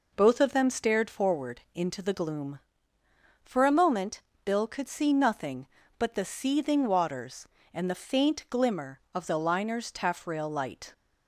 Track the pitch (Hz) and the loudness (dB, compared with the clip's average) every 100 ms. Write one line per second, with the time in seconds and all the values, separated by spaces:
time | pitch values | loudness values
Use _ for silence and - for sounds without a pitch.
0 | _ - 208 240 277 269 262 - 226 220 | _ 4 4 6 2 4 0 0 0 0
1 | 220 - 196 160 123 120 _ 165 180 - | 0 0 0 0 -4 -10 _ -4 -4 -2
2 | 185 190 160 151 139 143 _ _ _ _ | -6 -4 -4 -4 -8 -10 _ _ _ _
3 | _ _ _ _ _ 254 277 294 349 220 | _ _ _ _ _ 2 4 6 4 2
4 | 190 - _ _ - 202 220 - 269 - | -2 -8 _ _ -2 0 0 -6 -10 0
5 | 294 277 269 214 147 131 135 _ _ _ | 2 4 2 0 -8 -8 -12 _ _ _
6 | 233 - 185 - 262 285 302 294 247 185 | -4 -2 -6 -4 0 0 2 2 4 2
7 | 165 131 120 - - _ _ 160 180 180 | 2 -4 -10 -14 -20 _ _ -6 -4 -4
8 | - 262 285 302 - 247 247 185 135 135 | -2 2 2 0 -4 0 0 0 -8 -16
9 | _ 180 170 160 165 180 214 226 - - | _ -10 -2 0 0 0 -2 -6 -8 -4
10 | 185 175 - 156 151 151 131 - - _ | -4 -4 -6 -6 -4 -4 -6 -8 -18 _
11 | _ _ | _ _